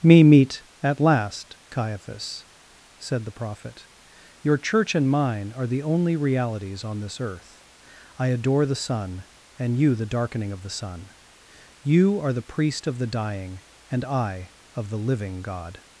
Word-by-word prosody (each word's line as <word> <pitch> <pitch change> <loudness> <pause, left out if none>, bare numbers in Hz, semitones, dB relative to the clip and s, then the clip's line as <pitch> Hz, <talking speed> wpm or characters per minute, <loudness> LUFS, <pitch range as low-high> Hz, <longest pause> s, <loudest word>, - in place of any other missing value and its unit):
"Me 165 0 +12
meet 145 -3 +8 0.2
at 140 0 0
last, 140 -10 +2
Caiaphas," 105 -4 -7 0.5
said 125 -4 -4
the 110 - -10
prophet. 105 - -11 0.6
"Your 150 0 +3
church 215 +8 +1
and 145 -5 +3
mine 125 -8 0
are 130 0 -4
the 130 +3 -2
only 165 +2 +1
realities 115 -9 -2
on 105 -1 -7
this 105 +4 -9
earth. 95 -8 -10 0.6
I 130 - -1
adore 130 +4 +2
the 135 -1 -1
sun, 100 -8 -5 0.3
and 120 -1 -1
you 145 -1 +5
the 115 -2 -4
darkening 115 -2 -3
of 95 -2 -11
the 100 0 -9
sun; 90 -2 -10 0.7
you 180 +8 +5
are 135 -7 -1
the 120 - -4
priest 155 +5 -2
of 140 -5 -3
the 125 0 -3
dying 100 -5 -6 0.3
and 125 -1 -1
I 110 -9 -4 0.2
of 115 -4 -7
the 110 0 -5
living 105 -6 -4
God. 90 -2 -11
120 Hz, 160 wpm, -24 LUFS, 105-140 Hz, 0.7 s, Me